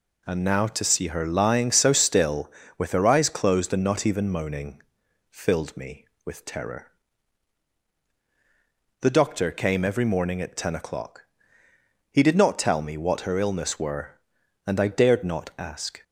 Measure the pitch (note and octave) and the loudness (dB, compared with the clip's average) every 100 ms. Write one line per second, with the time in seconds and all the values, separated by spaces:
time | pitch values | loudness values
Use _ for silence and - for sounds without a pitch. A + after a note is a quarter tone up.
0 | _ _ - F2+ F#2 G2 A2 - G#2 - | _ _ -8 -2 2 2 0 -2 -2 -2
1 | F2 E2 D#2+ F2 G#2 A#2+ A#2+ - C3+ C#3 | -2 -4 -2 2 2 2 2 2 4 4
2 | - G2+ D#2 D2 - - - - F2 F#2 | 4 4 2 -2 -8 -14 -20 -6 -2 2
3 | G#2 D3 D3+ - G2+ F#2 F2+ F#2+ F#2+ G#2 | 4 4 2 0 2 2 0 0 0 0
4 | A2 G2+ G2+ F2 D#2 D2 C#2+ C2+ _ _ | 0 0 -2 -4 -4 -8 -10 -14 _ _
5 | _ _ _ - - E2+ D2+ - C2+ - | _ _ _ -4 0 0 -2 -10 -14 -16
6 | _ _ - - - D#2 A#1 B1 - _ | _ _ -14 -12 -12 -10 -8 -10 -16 _
7 | _ _ _ _ _ _ _ _ _ _ | _ _ _ _ _ _ _ _ _ _
8 | _ _ _ _ _ _ _ _ _ _ | _ _ _ _ _ _ _ _ _ _
9 | C3 C#3 C#3+ - F2 - G2+ F#2+ F#2 G#2 | 2 2 2 0 -4 -2 0 0 0 0
10 | A#2 F#2 F2 F#2 F2 - F#2 D#2+ - C#2+ | 0 0 -2 -4 -8 -6 -6 -6 -8 -10
11 | A#1 - _ _ _ _ _ _ _ _ | -10 -16 _ _ _ _ _ _ _ _
12 | _ C#3+ C#3+ - F#3 - - D#2 D2+ D#2 | _ 4 4 6 4 4 0 0 -2 -4
13 | E2+ E2+ G2 F#2 G2+ F#2 D#2+ - D#2 C#2+ | -2 -2 -2 -2 -2 -2 -6 -6 -6 -6
14 | - _ _ _ _ _ - G2 G2+ G2+ | -10 _ _ _ _ _ -4 0 0 4
15 | B2 A#2+ F2+ D#2+ - - E2+ D2+ - - | 4 4 0 -6 -8 -12 -12 -10 -12 -14
16 | _ | _